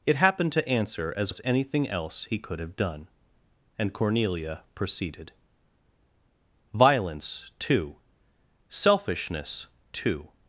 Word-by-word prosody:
It 150 - +5
happened 180 +1 +4
to 155 - +2
answer 105 -10 -1
as 100 -2 0
as 95 - -2
anything 135 +2 +1
else 85 -5 -3
he - - -3
could 85 - -8
have 85 +3 -9
done; 80 -7 -3 0.7
and 100 -2 -1
Cornelia 100 -8 -1
proceeded. - - -4 1.4
"'Violence 110 - +4
two. 75 -1 +1 0.7
Selfishness 200 0 +1 0.2
two. - - -2
105 Hz, 110 wpm, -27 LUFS, 85-135 Hz, 1.4 s, It